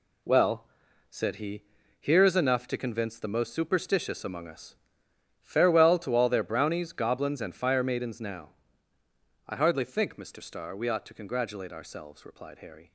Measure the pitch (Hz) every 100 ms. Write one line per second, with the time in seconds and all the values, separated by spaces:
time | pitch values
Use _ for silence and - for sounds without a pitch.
0 | _ _ - 127 98 113 _ _ _ _
1 | _ - 107 95 104 104 _ _ _ _
2 | - 170 196 175 139 123 - 127 127 110
3 | 113 - 104 110 120 - 160 180 - 190
4 | - 95 104 90 85 80 - _ _ _
5 | _ _ _ _ _ 147 180 165 160 175
6 | 139 120 123 120 98 117 147 170 175 -
7 | 117 127 143 143 101 - 127 131 127 123
8 | 120 110 110 92 76 _ _ _ _ _
9 | _ _ _ _ - 104 160 139 120 -
10 | 214 - - - - 95 85 98 120 110
11 | - - 101 123 113 104 92 82 80 98
12 | 76 73 - - 80 76 87 78 87